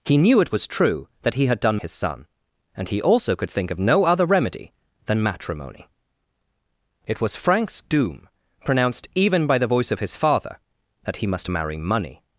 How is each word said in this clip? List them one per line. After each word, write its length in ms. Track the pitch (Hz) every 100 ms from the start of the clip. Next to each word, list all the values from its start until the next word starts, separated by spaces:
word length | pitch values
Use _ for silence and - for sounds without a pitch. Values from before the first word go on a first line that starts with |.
He 120 | - 143
knew 240 | 185 254
it 100 | 175
was 160 | 107 -
true 400 | - 156 78 69 _
that 140 | 120
he 100 | 120
had 140 | 135 120
done 200 | 113 107
his 140 | -
son; 340 | - 87 64 73 _ _ _ _
and 140 | - 95
he 120 | 101
also 340 | 160 233 -
could 160 | 92 95
think 200 | - 90
of 80 | 87
no 260 | 98 165
other 200 | 170 175
remedy 480 | 170 190 104 - - _ _ _
than 180 | - 107
matrimony. 680 | 107 90 - 78 67 - - _ _ _ _ _ _ _ _ _ _ _
It 160 | - -
was 140 | 110
Frank's 460 | - - 202 220 - _
doom, 380 | 151 104 67 - _ _ _
pronounced 420 | - 131 123 - -
even 320 | 185 196 175 151
by 100 | 127
the 80 | 120
voice 240 | 123 123
of 80 | 101
his 180 | 101 -
father, 420 | 156 131 - - _ _ _ _
that 120 | - -
he 100 | 101
must 220 | 92 -
marry 300 | 87 78 78
money. 460 | 82 110 78 65 _